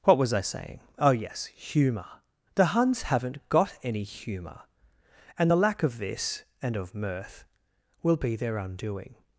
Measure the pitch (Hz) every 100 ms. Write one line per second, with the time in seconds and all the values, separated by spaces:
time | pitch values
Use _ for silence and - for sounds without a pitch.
0 | - 139 127 107 - - 87 - - -
1 | 143 123 104 - - - - 151 135 110
2 | - - _ _ _ - 170 202 254 247
3 | - 127 127 139 _ 156 196 - 127 107
4 | 101 - - 95 82 - - _ _ _
5 | _ - - - 170 175 208 208 147 117
6 | 98 107 - - - _ 127 107 90 107
7 | 104 92 101 - - _ _ _ _ _
8 | 170 165 127 110 120 107 95 92 110 98
9 | - - _